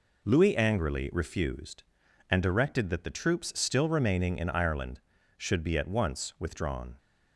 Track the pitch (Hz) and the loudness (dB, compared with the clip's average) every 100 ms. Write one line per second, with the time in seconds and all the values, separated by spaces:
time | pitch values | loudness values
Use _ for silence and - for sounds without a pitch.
0 | _ _ 101 139 202 - 110 104 78 69 | _ _ 2 6 6 6 2 2 0 -2
1 | 69 - 80 101 73 62 78 - _ _ | -2 -2 -2 -2 -2 -4 -12 -18 _ _
2 | _ _ _ 92 92 95 143 - 95 85 | _ _ _ 2 2 2 0 0 -2 -4
3 | 80 - 165 170 - - - 123 156 160 | -6 -4 -2 -2 -4 -4 0 0 2 2
4 | 117 90 90 90 85 87 85 73 64 65 | 2 2 0 -2 -2 0 0 0 -4 -10
5 | _ _ _ _ - 92 82 80 80 107 | _ _ _ _ -4 -2 0 -2 0 -2
6 | 90 - - _ 85 - 78 65 62 60 | -2 -4 -10 _ -8 -4 -4 -4 -8 -16
7 | _ _ _ | _ _ _